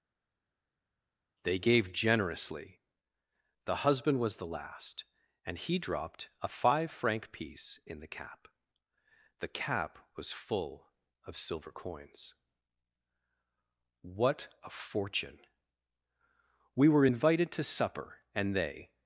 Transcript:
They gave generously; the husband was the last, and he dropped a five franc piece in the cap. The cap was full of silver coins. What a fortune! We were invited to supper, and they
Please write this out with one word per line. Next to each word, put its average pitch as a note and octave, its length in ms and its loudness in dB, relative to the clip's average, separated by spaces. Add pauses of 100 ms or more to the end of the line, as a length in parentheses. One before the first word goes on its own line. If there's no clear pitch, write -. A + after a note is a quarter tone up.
(1400)
They F#2 140 0
gave G#2 340 4
generously; F2+ 880 -2 (840)
the F2+ 120 -2
husband C#3 420 2
was A2+ 200 0
the F2+ 80 -8
last, - 580 -10 (420)
and E2+ 100 -6
he F3 220 -2
dropped E2 520 -6 (120)
a - 60 -4
five D3+ 420 2
franc A2+ 420 -2
piece - 540 -8
in D2+ 140 -12
the D2+ 80 -14
cap. - 400 -14 (920)
The E2+ 80 -6
cap - 500 -4 (180)
was - 160 -8
full D2+ 580 -4 (340)
of - 120 -12
silver D#2+ 340 -6
coins. - 640 -12 (1700)
What G#2 460 0 (160)
a - 60 -12
fortune! - 680 -4 (1400)
We C#3 140 8
were D3 180 8
invited D#3+ 460 4
to D#3 120 -4
supper, - 580 -4 (120)
and G2+ 240 0
they D2+ 360 -2 (120)